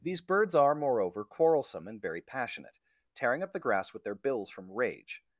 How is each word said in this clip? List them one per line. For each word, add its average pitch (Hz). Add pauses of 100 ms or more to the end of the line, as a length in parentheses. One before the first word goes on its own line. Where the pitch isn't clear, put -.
These 170
birds 190
are, 147
moreover, 107
quarrelsome 139
and 110
very 85
passionate; - (340)
tearing 135
up 190
the 190
grass 104
with -
their 104
bills 107
from 92
rage. 101 (140)